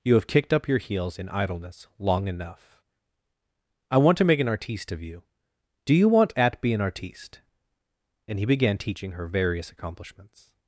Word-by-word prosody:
You 125 Hz, -1 st, +5 dB
have 110 Hz, -, +2 dB
kicked 145 Hz, +1 st, +2 dB
up 155 Hz, -1 st, +1 dB
your 135 Hz, -2 st, +1 dB
heels 90 Hz, -5 st, -6 dB
in 95 Hz, 0 st, -10 dB
idleness 90 Hz, -3 st, -6 dB
long 100 Hz, -1 st, -1 dB
enough. 90 Hz, -1 st, -11 dB, 1.1 s
I 130 Hz, -, +3 dB
want 160 Hz, +6 st, +6 dB
to 195 Hz, -, +4 dB
make 165 Hz, -5 st, +4 dB
an 140 Hz, -, 0 dB
artiste 110 Hz, -2 st, -6 dB
of 85 Hz, -, -8 dB
you.... 85 Hz, +1 st, -14 dB, 0.6 s
Do 140 Hz, -, +3 dB
you 185 Hz, +7 st, +6 dB
want 225 Hz, -2 st, +5 dB
at 125 Hz, -1 st, +2 dB
be 120 Hz, -2 st, 0 dB
an 110 Hz, -, -2 dB
artiste?" 95 Hz, -2 st, -8 dB, 0.9 s
And 105 Hz, -2 st, -7 dB
he 105 Hz, -, -2 dB
began 130 Hz, -5 st, +2 dB
teaching 95 Hz, -2 st, -8 dB
her 85 Hz, -1 st, -9 dB
various 85 Hz, -2 st, -2 dB
accomplishments. 90 Hz, +4 st, -16 dB
100 Hz, 180 wpm, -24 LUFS, 90-130 Hz, 1.1 s, want